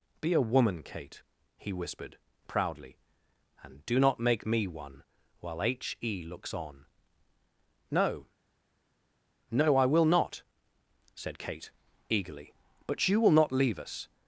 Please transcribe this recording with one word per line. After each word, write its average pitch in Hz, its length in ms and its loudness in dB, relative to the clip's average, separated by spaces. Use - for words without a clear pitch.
Be 170 120 0
a 156 80 4
woman, 113 400 4
Kate,' 73 400 -12
he - 140 -8
whispered, 87 460 -8
proudly, 76 500 -4
'and - 220 -20
do 123 140 2
not 135 200 4
make 117 260 0
me 110 220 0
one, 71 360 -10
while 82 200 -6
H 123 400 -4
E 104 220 -4
looks 85 320 -10
on.' 71 300 -8
'No, 143 340 0
no, 143 240 4
I 131 120 6
will 160 180 4
not,' 160 380 2
said - 240 -8
Kate, - 320 -10
eagerly, 82 420 -4
'but - 240 -2
you 202 100 4
will 220 120 6
not 156 200 6
leave 127 280 0
us. - 280 -12